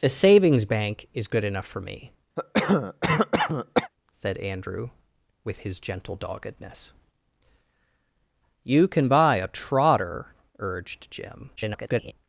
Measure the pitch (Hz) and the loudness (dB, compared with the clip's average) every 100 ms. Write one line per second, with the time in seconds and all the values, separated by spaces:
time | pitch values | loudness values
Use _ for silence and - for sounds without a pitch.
0 | 143 - 190 202 180 131 104 110 104 107 | 2 4 8 8 8 4 2 -2 -2 -6
1 | - 120 107 117 104 95 - 104 95 98 | -10 -8 -4 -2 -2 -6 -8 -12 -12 -14
2 | - _ _ - - - - 190 101 - | -18 _ _ -12 -4 -2 0 0 -2 -6
3 | - 156 - - 807 143 - - - _ | -2 0 2 0 -2 -4 -2 -4 -4 _
4 | _ - 101 92 98 95 92 95 120 _ | _ -8 -6 -6 -6 -8 -8 -8 -10 _
5 | _ _ _ _ 110 - 104 92 - 92 | _ _ _ _ -10 -8 -8 -8 -8 -10
6 | - 101 87 98 - - 95 - - _ | -10 -10 -8 -8 -10 -14 -12 -10 -10 _
7 | _ _ _ _ _ _ _ _ _ _ | _ _ _ _ _ _ _ _ _ _
8 | _ _ _ _ _ _ - 139 190 160 | _ _ _ _ _ _ 0 4 4 2
9 | 131 139 160 107 92 - - 135 151 120 | 4 4 4 2 -2 -8 -2 2 4 2
10 | 87 85 - _ _ - 98 90 - - | 0 -8 -12 _ _ -10 -8 -8 -10 -16
11 | - - - - 135 - 107 104 117 117 | -16 -14 -14 -16 -18 -8 -8 -6 -4 -4
12 | - - | -4 -20